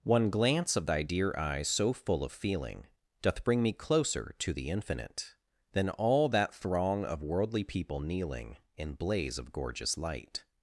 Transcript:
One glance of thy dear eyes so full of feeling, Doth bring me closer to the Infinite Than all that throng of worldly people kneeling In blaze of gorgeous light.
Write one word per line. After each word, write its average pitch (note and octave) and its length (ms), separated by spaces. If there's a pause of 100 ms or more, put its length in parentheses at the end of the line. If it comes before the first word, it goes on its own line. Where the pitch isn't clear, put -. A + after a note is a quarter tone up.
One A2+ 260
glance B2+ 460
of D#2+ 120
thy D2+ 160
dear F2 360
eyes D2 300
so A2 240
full D#2+ 320
of C2+ 80
feeling, C2+ 560 (340)
Doth - 220
bring A#2+ 180
me A2+ 120
closer - 640
to - 140
the C#2 160
Infinite - 680 (380)
Than G2 160
all C3 400
that G#2 260
throng F#2+ 480
of D#2 180
worldly G2 440
people D#2+ 340
kneeling D2 580 (200)
In D2+ 160
blaze E2 440
of A#1+ 140
gorgeous B1 460
light. D#2 480 (180)